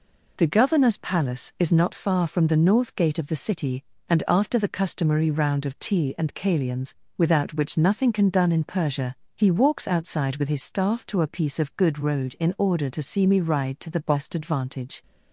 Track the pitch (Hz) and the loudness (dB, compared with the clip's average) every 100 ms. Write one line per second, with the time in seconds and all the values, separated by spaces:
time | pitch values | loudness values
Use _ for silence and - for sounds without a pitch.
0 | _ _ _ - 156 202 269 311 254 - | _ _ _ 0 2 4 4 4 2 0
1 | - 185 131 127 - _ 165 165 175 - | -2 -2 0 -4 -8 _ 2 4 2 -2
2 | 202 185 170 - 160 156 170 226 247 - | -2 0 0 0 2 4 4 2 0 -2
3 | 160 151 147 156 - - 135 127 _ - | -2 -2 -4 -4 -2 -2 -4 -4 _ -20
4 | _ 165 - 180 208 240 202 - 190 - | _ 0 2 0 2 -2 -2 -2 -4 0
5 | 156 151 156 151 147 143 139 - - 190 | 0 2 0 0 0 0 -4 -6 -2 0
6 | 139 135 156 - 196 165 127 123 131 - | 0 -2 -4 -2 -2 0 0 -4 -6 -12
7 | - - 160 156 - 151 151 - 165 208 | -18 -2 2 2 0 -2 -2 2 2 2
8 | 262 214 202 185 175 165 156 190 156 139 | 0 2 2 2 2 0 0 -2 -2 -2
9 | 127 - - _ 202 175 277 294 - 175 | -6 -6 -20 _ 2 4 2 0 -2 -2
10 | 160 160 135 139 143 147 - - 190 233 | -2 -2 -2 -2 -2 -2 -4 -2 -2 -2
11 | - 196 156 - 151 - 147 - 175 147 | -4 -2 -2 -2 -2 -2 -4 0 0 0
12 | 147 143 131 - 165 - 196 170 139 143 | -2 -2 -4 -2 -4 0 0 0 -2 -4
13 | 143 196 190 196 160 147 135 135 - 156 | -2 2 2 2 2 -2 -2 -6 -6 -6
14 | - 143 - 165 151 147 131 - 127 - | -2 -2 -2 -6 -2 -2 -2 -6 -8 -12
15 | _ _ _ | _ _ _